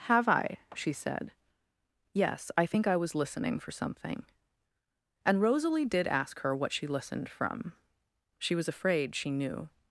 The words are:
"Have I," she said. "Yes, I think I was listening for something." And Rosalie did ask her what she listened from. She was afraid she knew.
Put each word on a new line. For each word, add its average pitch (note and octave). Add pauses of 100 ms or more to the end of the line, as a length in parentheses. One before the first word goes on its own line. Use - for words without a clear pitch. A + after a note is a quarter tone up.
"Have A#3
I," - (160)
she -
said. - (800)
"Yes, -
I E3+
think G#3+
I F#3
was E3+
listening -
for -
something." - (1000)
And G3
Rosalie D4+
did F3+
ask C#3
her C3+
what C3+
she -
listened C#3
from. - (680)
She -
was E3+
afraid D#3
she -
knew. C#3 (220)